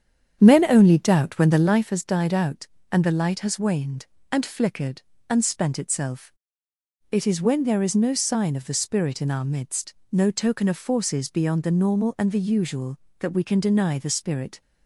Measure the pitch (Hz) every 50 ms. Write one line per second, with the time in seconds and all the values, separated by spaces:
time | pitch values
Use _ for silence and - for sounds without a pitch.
0 | _ _ _ _ _ _ _ _ 202 220 277 311 339 311 254 226 202 185 170 160
1 | - - 190 156 135 - - - 160 156 165 156 165 180 208 226 214 - 196 180
2 | - - 190 175 170 170 185 185 180 147 - _ - _ _ - _ _ - 180
3 | 170 175 160 160 165 175 185 - - 208 - - 208 214 180 147 139 139 135 127
4 | - _ _ - - _ - 277 254 - - - 240 190 _ - 147 135 131 -
5 | _ _ - _ _ - 233 233 220 - - - 185 151 135 - - - - -
6 | 147 131 127 127 - - _ _ _ _ _ _ _ _ _ _ _ _ _ _
7 | _ _ - 208 - 214 185 165 170 226 277 302 277 247 220 196 196 190 196 208
8 | 220 254 269 262 - - 247 226 208 165 139 135 131 - 143 - - - - 208
9 | 175 143 131 - 143 139 139 131 131 139 147 139 127 _ - - - - _ -
10 | - _ - 185 190 208 196 - - 233 226 - 202 190 175 - - - 254 240
11 | 190 - - 139 135 - _ 170 160 160 160 165 156 170 170 180 190 196 202 202
12 | 214 226 - - 208 202 190 214 185 208 220 214 180 156 - 131 131 127 139 _
13 | - - _ _ - 175 175 185 175 - 202 196 185 208 208 208 196 170 143 139
14 | - 151 - - - 180 151 131 131 - - - _ _ _ _ _